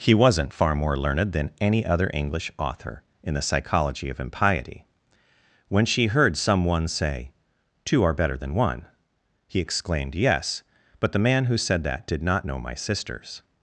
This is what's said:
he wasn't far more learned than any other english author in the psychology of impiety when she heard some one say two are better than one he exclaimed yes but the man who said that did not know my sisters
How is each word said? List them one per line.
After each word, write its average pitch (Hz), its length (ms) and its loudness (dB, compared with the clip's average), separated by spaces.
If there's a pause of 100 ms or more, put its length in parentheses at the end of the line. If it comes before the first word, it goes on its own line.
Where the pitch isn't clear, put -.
he 113 140 6
wasn't 101 360 4
far 78 220 2
more 73 240 0
learned 73 340 0
than 76 200 -2 (100)
any 107 240 2
other 87 260 2
english 73 460 -4
author - 460 -8 (180)
in 78 140 -4
the 71 80 -2
psychology 73 640 -2
of 64 100 -8
impiety 73 640 -2 (880)
when 101 160 4
she 117 220 2
heard 107 280 4
some 95 300 2
one 82 220 2
say 67 460 -4 (520)
two 139 160 2
are 85 100 4
better 76 240 0
than 69 200 -6
one 80 320 -2 (600)
he - 120 -2
exclaimed 78 560 -4
yes 92 480 -2 (360)
but - 120 0
the - 80 0
man 127 260 2
who 120 100 2
said 90 280 0
that 67 240 -4
did 78 160 -2
not 90 240 0
know 65 160 -6
my 60 140 -8
sisters - 680 -8 (200)